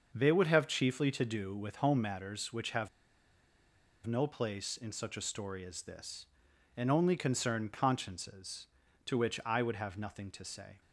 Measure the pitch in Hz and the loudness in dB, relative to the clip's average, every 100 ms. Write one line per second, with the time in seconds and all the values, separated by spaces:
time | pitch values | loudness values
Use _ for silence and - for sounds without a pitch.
0 | _ 113 139 170 165 160 143 - 131 - | _ 4 6 6 6 6 4 2 2 4
1 | 143 - 123 110 95 101 104 - 139 139 | 0 2 0 0 -4 -6 -8 0 2 4
2 | 107 95 98 104 - 113 - 117 107 _ | 2 -4 -8 -8 -6 -6 -2 -2 -2 _
3 | _ _ _ _ _ _ _ _ _ _ | _ _ _ _ _ _ _ _ _ _
4 | 113 117 147 - 113 101 - - 113 - | -2 0 0 0 -4 -2 -6 -8 -8 -8
5 | 110 - - - 98 95 90 85 - 87 | -8 -6 -6 -6 -6 -8 -8 -10 -12 -12
6 | - - - _ _ _ _ - 123 151 | -12 -14 -16 _ _ _ _ -2 4 6
7 | 175 175 139 123 127 113 107 - 135 127 | 6 4 2 2 2 0 -4 2 4 4
8 | - 90 - 98 92 - - _ _ _ | -2 -10 -12 -12 -14 -14 -16 _ _ _
9 | - 123 113 - 113 113 120 104 104 95 | -2 2 2 0 0 2 2 -2 -6 -6
10 | 104 - 98 - 95 - 98 98 _ | -8 -8 -12 -10 -12 -12 -14 -18 _